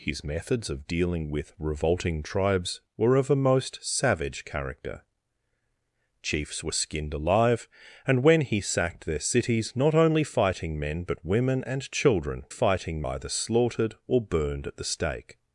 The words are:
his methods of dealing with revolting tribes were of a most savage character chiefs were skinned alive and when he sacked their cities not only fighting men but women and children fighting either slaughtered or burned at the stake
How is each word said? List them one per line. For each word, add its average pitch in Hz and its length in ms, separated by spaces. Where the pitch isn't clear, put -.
his - 200
methods 82 480
of 69 160
dealing 85 420
with 73 300
revolting 80 640
tribes 95 580
were 117 180
of 135 140
a 147 60
most 131 480
savage 78 640
character 65 580
chiefs - 400
were 78 80
skinned 76 420
alive 104 560
and 127 160
when 160 180
he 110 200
sacked - 440
their 78 140
cities 117 560
not 147 180
only 160 300
fighting 90 560
men 78 240
but - 200
women 123 420
and 131 260
children 71 560
fighting 87 560
either 67 280
slaughtered 113 680
or 127 120
burned 73 480
at - 80
the - 80
stake - 540